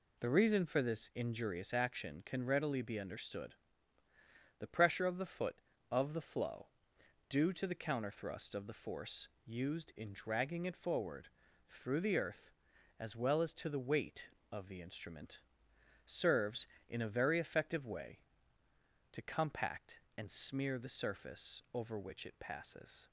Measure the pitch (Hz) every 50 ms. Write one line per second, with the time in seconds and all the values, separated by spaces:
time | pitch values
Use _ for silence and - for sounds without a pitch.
0 | _ _ _ _ - 120 131 175 220 220 214 202 175 - - 151 127 120 113 107
1 | - - _ 120 120 120 113 113 120 104 90 87 95 - - 120 123 123 - -
2 | - 87 73 90 104 - - 127 123 127 135 143 147 151 143 131 117 120 113 104
3 | 98 92 90 113 - - - 95 69 57 - _ _ _ _ _ _ _ _ _
4 | _ _ _ - - - - - - - _ _ 107 - - - 175 165 - -
5 | 185 185 180 180 185 - - - 117 90 - _ _ _ _ _ _ _ 120 127
6 | 135 147 151 165 - - - 139 98 67 52 50 - _ _ _ _ _ _ _
7 | - - _ _ _ _ 139 139 151 180 180 - - 180 175 - - 160 139 120
8 | 107 101 - - - 87 - 104 - - - 101 101 104 110 - - 117 90 73
9 | 87 - - - - - _ _ _ 120 113 117 127 143 151 165 160 - - -
10 | 113 107 101 - - 113 110 113 131 139 170 170 175 185 170 - - 175 165 127
11 | 101 85 73 69 - - _ _ _ - _ _ _ _ - - - 123 131 165
12 | 185 214 190 135 101 87 - - - - _ _ _ _ _ - - _ _ _
13 | - 110 - 113 120 131 147 160 165 156 - - - 160 143 139 123 123 151 147
14 | 95 - _ - - - - _ _ _ - 104 92 95 95 90 85 90 - -
15 | - - 82 76 76 - - - - _ _ _ _ _ _ _ - - - -
16 | _ - - - - 175 147 117 104 104 117 - - - - - - _ - 120
17 | 113 107 101 120 127 143 165 170 160 - - 156 151 - - 151 135 117 98 82
18 | 67 58 - - _ _ _ _ _ _ _ _ _ _ _ _ _ _ _ _
19 | _ _ - - - - - - 160 151 - - - - - - _ - - -
20 | _ _ _ - 107 104 - - - - 139 135 139 139 131 123 117 - - -
21 | - 110 98 - - - - - - - - - - _ - 123 113 113 113 104
22 | 92 92 - - - - - _ - - - 69 - - - 50 - - - -
23 | - -